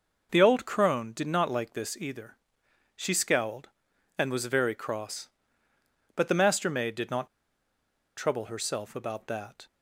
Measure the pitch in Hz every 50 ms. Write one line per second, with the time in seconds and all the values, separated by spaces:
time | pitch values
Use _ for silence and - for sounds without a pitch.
0 | _ _ _ _ _ _ - 170 185 226 254 247 - - - - 202 185 139 120
1 | 113 113 113 - 151 151 165 175 175 143 123 120 117 - - 120 110 - - -
2 | 190 139 131 117 107 - - _ _ _ _ _ _ _ _ _ _ _ _ -
3 | - - 185 - - - 160 123 113 110 110 127 - - _ _ _ _ _ _
4 | _ _ _ - 143 135 127 123 113 123 131 135 127 117 107 - - - 113 107
5 | 107 107 - - - _ _ _ _ _ _ _ _ _ _ _ _ _ _ _
6 | _ _ _ - 170 170 175 175 190 202 185 - - 185 147 127 117 117 110 117
7 | 117 110 123 123 131 _ _ _ _ _ _ _ _ _ _ _ _ _ _ _
8 | _ _ _ - - 156 135 120 107 104 117 107 - - 135 110 107 - - 120
9 | 107 117 110 107 _ - 113 107 104 104 - - - _ _ _